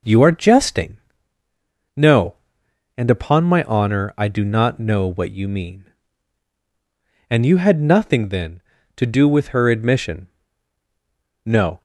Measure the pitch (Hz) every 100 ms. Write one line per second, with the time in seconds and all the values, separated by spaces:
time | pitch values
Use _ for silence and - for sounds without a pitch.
0 | 110 110 147 165 202 247 - - - -
1 | _ _ _ _ _ _ _ _ _ -
2 | 151 135 85 _ _ _ _ _ _ -
3 | 120 123 - 151 170 175 - 107 104 101
4 | 98 - 104 101 101 110 117 - 110 104
5 | 95 90 90 98 98 101 87 98 95 _
6 | _ _ _ _ _ _ _ _ _ _
7 | _ _ _ 117 127 185 190 165 151 196
8 | - 127 104 95 82 85 _ _ _ -
9 | 123 123 147 147 - 127 120 113 117 131
10 | - 82 95 _ _ _ _ _ _ _
11 | _ _ _ _ 110 113 90 85